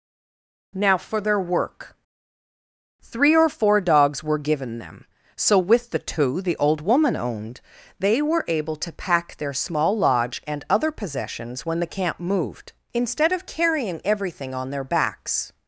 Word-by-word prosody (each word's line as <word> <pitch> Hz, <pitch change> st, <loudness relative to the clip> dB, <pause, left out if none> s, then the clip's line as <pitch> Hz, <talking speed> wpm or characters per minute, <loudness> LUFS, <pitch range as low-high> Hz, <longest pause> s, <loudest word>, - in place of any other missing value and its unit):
Now, 195 Hz, -1 st, +4 dB
for 215 Hz, +4 st, -4 dB
their 210 Hz, 0 st, +1 dB
work, 180 Hz, -1 st, -3 dB, 1.0 s
three 285 Hz, +6 st, +3 dB
or 320 Hz, 0 st, +7 dB
four 210 Hz, -7 st, +3 dB
dogs 150 Hz, -5 st, +3 dB
were 155 Hz, -1 st, 0 dB
given 135 Hz, -6 st, -3 dB
them, -, -, -15 dB, 0.3 s
so 205 Hz, -, +4 dB
with 230 Hz, +6 st, +3 dB
the -, -, -1 dB
two 145 Hz, +3 st, -1 dB
the 175 Hz, -3 st, -1 dB
old 150 Hz, +1 st, +1 dB
woman 250 Hz, -, +3 dB
owned, 115 Hz, 0 st, -6 dB, 0.4 s
they 205 Hz, +7 st, +3 dB
were 315 Hz, +2 st, +1 dB
able 160 Hz, -1 st, -1 dB
to 165 Hz, +2 st, -6 dB
pack 170 Hz, -2 st, -1 dB
their 140 Hz, -2 st, -5 dB
small 160 Hz, +7 st, 0 dB
lodge 125 Hz, -, +1 dB
and 150 Hz, -1 st, -5 dB
other 315 Hz, -, +2 dB
possessions 140 Hz, -, -7 dB
when 165 Hz, 0 st, -2 dB
the 170 Hz, -1 st, -3 dB
camp 185 Hz, -3 st, -2 dB
moved, 180 Hz, 0 st, -4 dB, 0.2 s
instead 245 Hz, +8 st, +1 dB
of 370 Hz, 0 st, -2 dB
carrying 310 Hz, -, -1 dB
everything 190 Hz, -10 st, -2 dB
on 130 Hz, +1 st, -5 dB
their 140 Hz, -1 st, -3 dB
backs. 135 Hz, -, -1 dB
175 Hz, 155 wpm, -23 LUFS, 145-220 Hz, 1.0 s, or